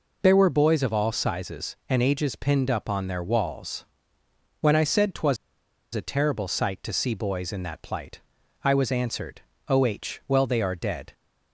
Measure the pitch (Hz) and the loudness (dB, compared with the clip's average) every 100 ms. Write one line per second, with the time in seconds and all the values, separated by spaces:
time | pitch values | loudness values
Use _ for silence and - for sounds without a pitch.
0 | _ _ 185 190 190 139 156 160 127 107 | _ _ 4 6 6 4 4 4 2 2
1 | 107 - 117 87 92 78 - - _ 131 | 0 0 -2 -2 -8 -10 -10 -12 _ 2
2 | 127 143 147 - 143 143 131 113 - 98 | 2 2 -2 -2 0 2 2 -2 -2 -4
3 | 95 90 90 113 85 110 85 - - _ | -2 -4 0 0 0 -6 -12 -14 -16 _
4 | _ _ _ _ _ _ 151 156 156 - | _ _ _ _ _ _ 2 2 2 2
5 | 208 - 147 123 _ _ _ _ _ 117 | 0 0 -2 -2 _ _ _ _ _ -8
6 | - 139 151 110 95 - 107 98 - - | -4 -2 0 -2 -4 -2 -2 -4 -6 -4
7 | 127 104 104 92 90 98 90 82 - 85 | -4 -2 -2 -2 -4 -6 -6 -10 -8 -8
8 | 71 - _ _ _ _ 139 139 135 123 | -8 -18 _ _ _ _ 0 2 2 0
9 | 123 - 78 - _ _ - 135 127 101 | -2 -4 -8 -12 _ _ 0 2 2 -2
10 | - - - 135 131 120 98 92 107 78 | -10 -14 0 0 2 0 0 -2 -4 -6
11 | - _ _ _ _ | -10 _ _ _ _